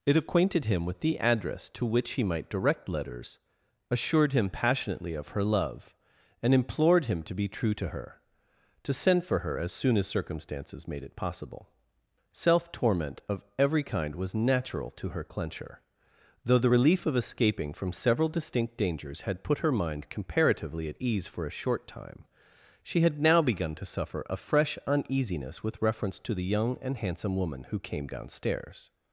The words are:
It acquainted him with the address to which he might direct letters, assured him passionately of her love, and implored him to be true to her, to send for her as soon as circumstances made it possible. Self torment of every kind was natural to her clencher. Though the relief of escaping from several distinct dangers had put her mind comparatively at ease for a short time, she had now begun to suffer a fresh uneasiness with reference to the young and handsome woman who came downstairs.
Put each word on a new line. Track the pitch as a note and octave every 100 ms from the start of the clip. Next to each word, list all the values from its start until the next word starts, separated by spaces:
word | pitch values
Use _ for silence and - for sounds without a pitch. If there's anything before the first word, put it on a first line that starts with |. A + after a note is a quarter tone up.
It | - D3
acquainted | - E3+ F#3+ E3
him | A2+ F2+
with | F2 F#2
the | D#3+ -
address | A#2 A#2 D#2+ G1+ -
to | -
which | A#2 A#2 -
he | -
might | G2+ E2 -
direct | G2 A#2+ D#3+ -
letters, | D#2 C#2+ A#1+ A#1 - _ _ _ _ _
assured | A#2+ - D#3+ D3
him | C3 G2
passionately | - A#2 C3 - F2+ E2+
of | D#2 D2
her | G#2+
love, | G#2 G#2 D2+ A1+ - _ _ _ _ _
and | B2+
implored | C3 B2 - D#3 F3
him | B2 E2+
to | D#2+
be | F#2 G2+
true | - A2
to | G#2 E2+
her, | D#2 A#1 - _ _ _ _ _ _
to | -
send | C3 F#3 F3+
for | - F2
her | E2 C2+
as | F2
soon | - C3 A2
as | F#2
circumstances | G2+ E2+ D#2+ - C#2+ C#2 D2 D#2+
made | D2
it | -
possible. | - F#2 - C2+ - - _ _ _ _ _ _
Self | - E3+ E3+ -
torment | - A#2+ F#2 D2 C#2+ -
of | G2 _ -
every | C#3+ D#3
kind | C#3+ F#2+ D2+
was | D2+ F#2
natural | A2 A#2+ C3 B2 D#2+ B1
to | - F2+
her | D#2+
clencher. | D2+ - D#2+ - - - _ _ _ _ _ _
Though | A2+ B2
the | A#2+
relief | A#2+ C3+ F#3
of | D#3+ B2+
escaping | - - A2 - D2
from | C#2+ F#2
several | - B2 B2 D#3+
distinct | E3 - B2 A#2 -
dangers | F#2+ D#2+ C#2+ C#2+
had | - F#2
put | - D3
her | D#3+
mind | A#2+ E2 D2 -
comparatively | - - - D#3 - D2 D#2+ D#2
at | -
ease | B2+ G#2+ E2+
for | -
a | D#2 -
short | B2+ B2 -
time, | - G1+ G1+ - _ _ _ - _
she | - F3
had | E3 D3
now | D#3 E3+
begun | C#3+ F#2 E2
to | D#2
suffer | F#2+ - E2 D#2 -
a | F#2+
fresh | - D3 D3+ - -
uneasiness | C#3+ - C3+ A2+ E2 C2 -
with | G#2+ -
reference | A2 - G2 -
to | -
the | F#2
young | F#2 G#2 A#2 B2+
and | B2+ C3
handsome | F#2+ E2 G2+
woman | F#2+ F2 C2+ -
who | G#2
came | - D#2+ C#2+
downstairs. | A#1+ A1 - - G#1 - - - _ _